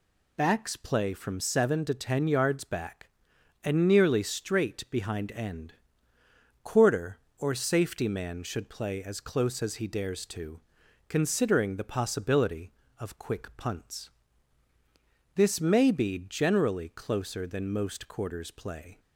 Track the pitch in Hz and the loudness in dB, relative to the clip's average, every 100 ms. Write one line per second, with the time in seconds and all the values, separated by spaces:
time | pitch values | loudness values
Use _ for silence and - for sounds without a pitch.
0 | _ _ _ - 151 220 - - - 120 | _ _ _ 0 2 2 -2 -12 0 0
1 | 101 92 - 95 - 135 123 156 151 127 | 2 -2 -6 -4 -2 0 2 0 0 -4
2 | - 131 156 139 135 139 - 90 85 - | -2 0 2 4 2 0 -4 -6 -6 -14
3 | - _ _ _ _ _ 151 151 180 196 | -20 _ _ _ _ _ 0 2 6 6
4 | 180 113 101 - - 190 127 - - 123 | 6 4 0 -8 -2 0 0 -6 -6 -4
5 | 101 104 101 117 107 82 80 - _ _ | -2 -4 -4 -6 -6 -8 -12 -18 _ _
6 | _ _ _ _ _ _ - 220 220 104 | _ _ _ _ _ _ 2 8 8 6
7 | 87 101 _ _ 143 127 - 170 170 - | -6 -14 _ _ -2 -2 2 2 2 0
8 | 113 98 90 87 87 117 - - 107 95 | -4 -2 -6 -8 -6 -8 -8 -6 -4 -4
9 | 98 101 - 135 123 123 110 - 107 104 | -8 -10 -4 0 0 0 -6 -4 -4 -4
10 | 95 92 - - 80 82 _ _ _ _ | -4 -6 -10 -10 -10 -12 _ _ _ _
11 | _ 156 156 - 240 165 101 95 - 127 | _ 0 0 0 2 2 2 -4 -4 -4
12 | 117 - 110 143 107 80 90 _ _ _ | -2 -4 2 2 2 -4 -14 _ _ _
13 | 113 - - 107 - - 127 90 - - | -14 -12 -6 -6 -6 -8 -6 -6 -10 -14
14 | - _ _ _ _ _ _ _ _ _ | -14 _ _ _ _ _ _ _ _ _
15 | _ _ _ - 202 - 160 214 269 160 | _ _ _ 2 2 4 2 6 4 4
16 | 104 92 92 - 151 202 135 92 82 - | 0 -2 -8 -2 2 4 2 0 -8 -12
17 | - 107 95 98 90 98 98 104 101 - | -2 -2 -2 -8 -6 -4 -2 -2 -4 -6
18 | - - 95 85 82 - 104 80 82 95 | -12 -6 -6 -6 -10 -12 -12 -12 -14 -20
19 | _ | _